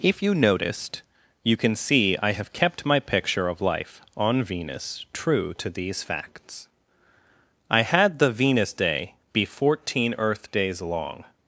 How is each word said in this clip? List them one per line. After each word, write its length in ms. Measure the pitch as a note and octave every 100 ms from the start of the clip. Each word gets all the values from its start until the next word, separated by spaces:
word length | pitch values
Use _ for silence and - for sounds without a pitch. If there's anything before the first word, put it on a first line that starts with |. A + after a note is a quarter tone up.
If 200 | F#3 -
you 100 | G3+
noticed, 680 | F#3 A2 F#2 - - - - _ _ _ _
you 120 | A2+
can 200 | A2+ A#2
see 420 | G#2+ - C#3 G2 F2+
I 80 | G#2
have 220 | G#2 G2+
kept 340 | - E3+ - C#3+
my 120 | C#3+
picture 480 | - F#2+ - - F2+
of 140 | F2
life 400 | F#2+ E2 - - - -
on 240 | G#2+ B2+
Venus 640 | G2+ F2+ D#2 C2+ - - -
true 400 | - - C3+ E2 -
to 100 | F#2+
these 320 | F2 F#2 G2
facts. 720 | - D#2+ - - - - - _ _ _ _ _ _ _ _ _ _
I 120 | A2+
had 380 | A2+ E3+ G3+ D3+
the 120 | C#3+
Venus 400 | A2 C3+ B2 G2
day 440 | - F2+ D2 F2 _ _
be 100 | A2
fourteen 720 | G2 - C#3 D3+ - C3 A#2+ A2+
Earth 360 | A2 G#2 -
days 280 | A2 F#2+ F2+
long. 440 | F2 E2+ C#2+ C2 - _